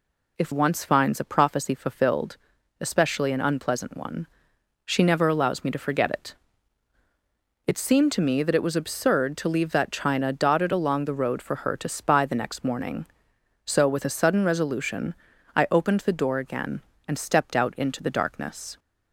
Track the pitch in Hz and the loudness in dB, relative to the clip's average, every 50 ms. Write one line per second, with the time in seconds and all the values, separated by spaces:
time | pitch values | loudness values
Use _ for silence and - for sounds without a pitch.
0 | _ _ _ _ _ _ _ - 170 - 143 143 147 151 170 - - - 147 139 | _ _ _ _ _ _ _ -6 -4 -4 0 2 2 2 0 -2 0 2 4 4
1 | 135 143 147 - - _ - - 147 143 - 147 - - 135 - - 131 - - | 4 2 0 -2 -6 _ 4 4 4 4 2 -4 -4 -4 -6 -4 -6 -8 0 2
2 | 135 127 82 73 - - - _ _ _ _ _ _ _ _ _ - - - - | 2 2 2 0 -4 -8 -12 _ _ _ _ _ _ _ _ _ -10 -2 2 2
3 | 165 - - - 143 139 135 131 - 143 143 131 - - 123 - - - - - | 2 2 2 -2 -2 -2 -2 -2 -2 -2 -2 -2 -2 -4 -4 -4 -6 -12 -12 -12
4 | - - - - 165 _ _ _ _ _ _ _ _ _ _ _ _ - - - | -12 -8 -8 -8 -10 _ _ _ _ _ _ _ _ _ _ _ _ -4 2 4
5 | 180 175 170 160 170 156 156 156 139 127 135 - - 139 123 143 - - 139 139 | 4 4 6 4 4 2 4 2 2 0 0 -2 -4 -6 -6 -4 -4 -2 0 0
6 | 117 - - - _ - - _ _ _ _ _ _ _ _ _ _ _ _ _ | 0 0 0 -6 _ -20 -20 _ _ _ _ _ _ _ _ _ _ _ _ _
7 | _ _ _ _ _ _ _ _ _ _ _ _ _ - 147 - - - 254 277 | _ _ _ _ _ _ _ _ _ _ _ _ _ -4 -2 -2 2 2 4 4
8 | 294 294 - - 165 135 131 135 151 165 160 156 - 170 160 165 160 - - - | 4 4 2 2 0 2 2 2 2 2 2 2 0 0 -2 -2 -4 -4 -10 -2
9 | - 269 208 143 131 139 151 - - 165 165 165 165 160 - 151 135 - - - | 2 2 2 4 2 0 -4 -4 -4 -2 0 0 -2 0 0 0 0 0 -6 -2
10 | - 143 139 135 135 135 135 - 151 143 147 160 180 175 190 185 160 143 139 143 | 0 0 0 2 0 -2 0 2 2 2 4 2 2 0 0 0 0 0 0 0
11 | 143 151 143 139 131 123 127 127 - - 143 - - - - - - 165 - - | -2 -4 -2 -2 -2 -2 -2 -4 -6 -8 -8 -4 -4 -4 -4 -4 -6 -10 -10 -6
12 | _ - 147 143 139 139 131 117 110 - - - - 131 120 123 - - 76 - | _ 2 4 4 4 2 -2 -4 -4 -6 -10 -6 -4 -4 -4 -4 -6 -6 -8 -8
13 | 160 _ _ _ _ _ _ _ _ _ _ _ _ - - 151 147 139 139 143 | -10 _ _ _ _ _ _ _ _ _ _ _ _ -2 2 2 2 2 2 -2
14 | - 143 - - - 165 180 202 202 175 165 170 160 143 135 127 - - - - | -4 -4 -2 2 2 2 2 2 2 2 2 0 0 -2 -2 -4 -4 -6 -6 -4
15 | - 170 170 _ _ _ _ _ _ _ _ 156 147 - - 170 - - 196 202 | -6 -6 -8 _ _ _ _ _ _ _ _ 0 2 4 4 2 4 2 0 0
16 | - - 180 156 143 131 131 135 131 - 127 127 - 143 143 139 _ _ _ _ | 0 -2 -2 0 -2 -2 -2 -4 -6 -6 -8 -8 -6 -6 -8 -10 _ _ _ _
17 | _ - 147 - - - - 160 - _ - 123 123 123 - - 139 135 131 - | _ -8 -6 -6 -2 2 2 2 2 _ 0 0 0 0 -2 -4 -4 -4 -4 -4
18 | - 131 135 120 - - - - 71 - - - - - - _ _ _ _ _ | -6 -4 -2 -2 -2 -2 -4 -8 -10 -10 -10 -12 -16 -16 -16 _ _ _ _ _
19 | _ _ | _ _